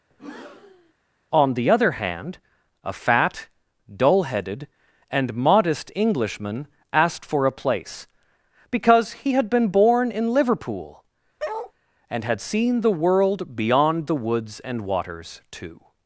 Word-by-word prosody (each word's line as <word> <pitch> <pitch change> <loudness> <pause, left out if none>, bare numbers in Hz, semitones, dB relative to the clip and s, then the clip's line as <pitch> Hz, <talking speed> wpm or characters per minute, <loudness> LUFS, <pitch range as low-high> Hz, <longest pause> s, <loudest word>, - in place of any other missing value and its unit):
On 140 -5 +4
the 120 -1 +1
other 230 0 +4
hand, 90 -5 -7 0.4
a - - -7
fat, - - +1 0.5
dull 140 - +4
headed, 105 - -6 0.4
and 130 -4 -2
modest 160 - +2
Englishman 120 - -2 0.3
asked 160 +2 +2
for 140 -3 0
a 135 - +1
place, - - -5 0.6
because 230 -2 +4
he 270 +3 -3
had 260 -5 +1
been 240 -2 +2
born 235 +5 +4
in 225 +2 -2
Liverpool! 255 -4 -1 1.1
and - - -6
had - - -2
seen 235 +2 0
the 225 -1 +3
world 185 - +1
beyond 145 +8 +2
the 165 - -1
woods 115 -3 -4
and 125 -3 -7
waters, 90 -4 -6
too! - - -14
160 Hz, 125 wpm, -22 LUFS, -, 1.1 s, On